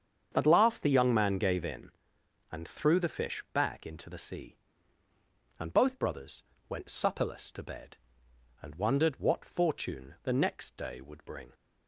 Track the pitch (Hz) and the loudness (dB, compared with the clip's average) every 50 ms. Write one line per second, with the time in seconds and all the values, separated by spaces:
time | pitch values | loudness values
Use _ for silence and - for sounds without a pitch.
0 | _ _ _ _ _ _ - 160 131 151 160 190 214 233 - - - 147 135 127 | _ _ _ _ _ _ -2 2 6 6 6 8 6 4 2 0 0 4 4 6
1 | 127 127 120 110 104 101 98 95 104 95 92 90 78 80 67 58 - - _ _ | 4 6 4 4 4 4 2 2 2 2 2 2 0 -4 -6 -8 -12 -18 _ _
2 | _ _ _ _ _ _ _ _ _ _ - 78 82 - - - - 151 165 185 | _ _ _ _ _ _ _ _ _ _ -8 -8 -8 -10 -10 0 2 4 4 4
3 | 165 165 - - 76 - - - - _ _ 139 143 85 60 - - 80 80 78 | 2 -2 -2 -4 -4 -4 -4 -8 -10 _ _ 0 0 0 -2 -8 -10 -10 -10 -10
4 | - - - - - - 92 80 65 60 - _ _ _ _ _ _ _ _ _ | -10 -10 -10 -10 -8 -8 -8 -8 -10 -12 -16 _ _ _ _ _ _ _ _ _
5 | _ _ _ _ _ _ _ _ _ _ _ _ 85 85 - 202 254 262 - _ | _ _ _ _ _ _ _ _ _ _ _ _ -8 4 4 6 6 6 2 _
6 | - 90 76 69 69 67 - - _ _ _ _ _ _ - 80 - - - - | -2 -2 -2 -4 -8 -10 -10 -12 _ _ _ _ _ _ -8 -8 -6 -8 -4 0
7 | - 196 - - 120 87 58 - - - _ - - - 67 58 60 - - _ | -2 -2 0 0 -2 -2 -2 -8 -12 -10 _ -10 -8 -8 -10 -10 -10 -16 -20 _
8 | _ _ _ _ _ _ - - _ _ _ _ - 76 73 80 95 113 131 143 | _ _ _ _ _ _ -20 -20 _ _ _ _ -14 -12 -4 0 0 2 2 4
9 | 156 160 139 - 85 120 160 - - - - - 175 165 147 - - - 76 65 | 2 0 0 0 0 0 0 0 -4 -8 -2 0 0 0 0 -2 -6 -6 -6 -8
10 | 65 65 - _ _ 131 123 127 170 - - - - - _ - 73 64 64 64 | -10 -14 -18 _ _ -2 0 2 0 0 -2 -6 -12 -12 _ -8 -8 -8 -8 -10
11 | 64 71 76 71 _ - 78 71 64 62 - _ _ _ _ _ _ | -12 -14 -16 -14 _ -12 -12 -10 -12 -14 -20 _ _ _ _ _ _